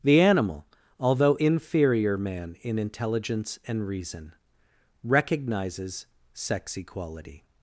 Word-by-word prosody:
The 145 +3 +8
animal 105 - +4 0.4
although 135 +3 +5
inferior 150 - +3
man 90 -4 -7
in 115 -2 -4
intelligence 110 +1 -3
and 110 -4 -4
reason 85 -4 -8 0.7
recognizes 110 - -1 0.3
sex - - -5
equality. 85 -4 -11
110 Hz, 95 wpm, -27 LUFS, 95-135 Hz, 0.7 s, The